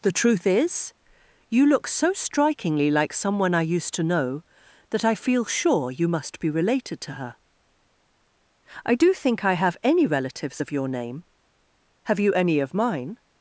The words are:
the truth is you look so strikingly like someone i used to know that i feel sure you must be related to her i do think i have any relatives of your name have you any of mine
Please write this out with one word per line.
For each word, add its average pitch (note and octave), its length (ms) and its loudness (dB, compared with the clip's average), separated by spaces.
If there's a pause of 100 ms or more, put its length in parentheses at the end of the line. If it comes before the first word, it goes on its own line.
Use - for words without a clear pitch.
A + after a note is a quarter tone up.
the G3 80 2
truth A3 360 2
is A3+ 460 0 (560)
you C4 180 4
look D4 200 2
so F4 260 0
strikingly D#3 760 0
like D3+ 240 2
someone G3+ 420 -2
i E3 100 2
used E3 320 -2
to E3 80 -2
know D#3 400 0 (480)
that A3 120 -2
i A3+ 100 2
feel B3 320 0
sure D#3 460 0
you E3 160 0
must E3 320 -4
be E3 100 -2
related F3 520 -2
to C#3 120 -12
her B2+ 220 -12 (1500)
i A#3+ 100 2
do F4 180 4
think A#3+ 300 -2
i F#3+ 100 2
have F3 300 0
any D#4 220 4
relatives C#3 560 -4
of C#3+ 120 -4
your C3+ 180 -2
name B2+ 360 -6 (800)
have G3 140 0
you G3+ 140 2
any F3 260 2
of C3+ 160 -2
mine G3 440 -4 (220)